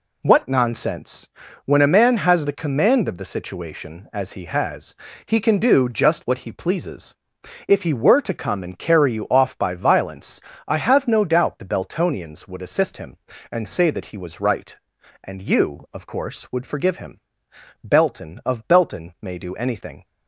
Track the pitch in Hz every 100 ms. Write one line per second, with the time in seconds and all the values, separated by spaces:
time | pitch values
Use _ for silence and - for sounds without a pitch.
0 | _ _ 143 214 - 131 120 117 110 85
1 | - - - _ - - - 143 143 185
2 | 240 240 143 175 147 - 151 139 190 269
3 | 143 87 98 113 - 92 82 78 80 82
4 | 107 107 95 98 82 139 98 73 - -
5 | - - - 220 226 202 240 156 123 113
6 | 151 165 - 127 117 - 165 190 92 67
7 | - _ _ _ - - - 196 170 127
8 | 135 269 - 170 131 101 90 90 - 165
9 | 139 110 104 131 131 - 95 90 117 175
10 | 90 73 - - - - - 151 147 277
11 | 262 220 180 160 127 _ 95 101 92 -
12 | 175 113 80 76 - 90 90 - 190 -
13 | 76 - _ - - 117 107 - 175 101
14 | - 101 87 - 101 98 - - _ _
15 | - _ - 95 101 240 92 71 - -
16 | - 95 82 - - 127 131 147 135 87
17 | 76 - _ _ _ - - _ 104 147
18 | 160 - 80 104 - 117 - 180 175 87
19 | 85 _ 98 90 90 92 123 110 85 73
20 | _ _